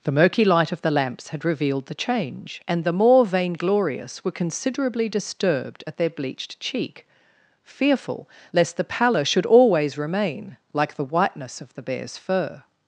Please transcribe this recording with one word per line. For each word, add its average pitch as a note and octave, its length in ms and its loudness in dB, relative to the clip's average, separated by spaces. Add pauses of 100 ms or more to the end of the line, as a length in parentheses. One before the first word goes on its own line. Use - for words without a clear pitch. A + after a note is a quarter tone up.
The D#3 80 0
murky E3 320 4
light E3+ 280 4
of E3+ 100 -6
the D#3+ 80 -2
lamps C#3 380 -2
had D3+ 180 -10
revealed C#3 400 -2
the - 80 -12
change, D3 720 -6
and E3+ 160 -2
the E3+ 80 0
more A#3 340 6
vainglorious F3 1000 -2
were F#3+ 80 -2
considerably A#3 760 -2
disturbed E3 760 -2
at - 120 -12
their E3+ 120 0
bleached - 500 -10
cheek, - 480 -8 (560)
fearful - 640 -2 (260)
lest E3+ 240 2
the F3 80 -4
pallor A#3 400 2
should F3+ 200 2
always F3 540 6
remain, D3 580 -4 (160)
like D3 220 0
the D3 100 -4
whiteness D#3 560 -4
of C3 140 -18
the C3 80 -14
bear's B2 340 -8
fur. D#3+ 460 -4 (240)